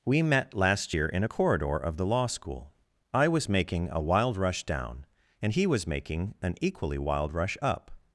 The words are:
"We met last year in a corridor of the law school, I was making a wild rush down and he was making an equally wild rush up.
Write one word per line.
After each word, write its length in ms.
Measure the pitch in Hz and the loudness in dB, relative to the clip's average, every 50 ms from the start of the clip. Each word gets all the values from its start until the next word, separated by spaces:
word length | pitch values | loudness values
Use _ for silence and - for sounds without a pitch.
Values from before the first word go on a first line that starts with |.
| _ | _
"We 200 | 120 135 156 160 | 2 2 4 4
met 320 | 160 143 135 - - - | 4 4 2 2 0 0
last 400 | 104 95 92 101 98 - - | 2 4 4 4 2 0 -2
year 140 | - 78 76 | 0 0 0
in 180 | 78 - 92 | 0 0 0
a 100 | 104 113 | -2 0
corridor 460 | - - 185 175 113 76 73 71 73 76 | 0 0 2 2 2 2 2 0 -2 -2
of 180 | 67 85 76 | -2 -4 -2
the 80 | 80 92 | -2 0
law 220 | 95 113 127 127 | 0 2 0 0
school, 480 | 120 - - - 90 67 64 69 73 _ _ _ _ _ _ _ _ - | -2 -4 -8 -8 -10 -10 -10 -12 -18 _ _ _ _ _ _ _ _ 2
I 160 | 127 147 170 | 2 4 4
was 180 | 165 156 - 101 | 2 0 0 2
making 400 | 101 95 87 - 95 85 87 76 | 2 2 2 2 0 -2 -2 -2
a 100 | 73 80 | -2 -2
wild 360 | 76 78 87 101 117 127 107 | 2 2 2 4 4 2 0
rush 280 | 95 95 92 87 - - | 0 0 0 -2 -2 -4
down 420 | - 82 67 62 57 60 65 - _ _ _ _ _ _ _ | -4 -4 -4 -4 -8 -10 -14 -16 _ _ _ _ _ _ _
and 140 | - 107 110 | -2 0 2
he 120 | 165 196 | 2 2
was 200 | 190 147 107 - | 2 2 0 0
making 480 | - 73 71 - - 80 82 92 104 - _ | -2 -4 -4 -4 -4 -4 -2 -2 -4 -6 _
an 140 | - 90 85 - | -4 -4 -4 -2
equally 380 | - 98 - - 95 76 71 69 | -4 -4 -2 -4 -4 -4 -4 -2
wild 340 | 71 73 71 71 76 78 | -2 -2 0 0 -2 -2
rush 240 | 78 85 85 - - - | -2 -2 -4 -4 -4 -4
up. 280 | - 135 87 - _ - - - _ _ | -2 -2 -2 -4 _ -16 -20 -20 _ _